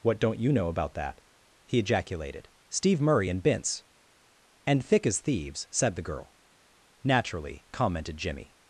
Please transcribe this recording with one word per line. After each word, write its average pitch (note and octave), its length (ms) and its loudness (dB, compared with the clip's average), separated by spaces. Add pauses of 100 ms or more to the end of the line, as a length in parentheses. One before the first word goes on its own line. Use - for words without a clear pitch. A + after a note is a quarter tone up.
"What A2 180 2
don't A2+ 200 0
you B2 120 2
know G2+ 160 2
about E2 280 -2
that?" C#2+ 260 -6 (440)
he B2 140 2
ejaculated. F#2 720 -2 (200)
"Steve F#3 320 2
Murray C#3 280 4
and F#2 140 -2
Bince!" - 420 0 (800)
"And C#3 180 2
thick G#3 220 2
as A2 140 0
thieves," D2 500 -4
said G#2+ 260 0
the F2+ 60 -8
girl. D#2 340 -10 (680)
"Naturally," G#2+ 680 0
commented E2+ 460 -2
Jimmy. D2+ 380 -8 (140)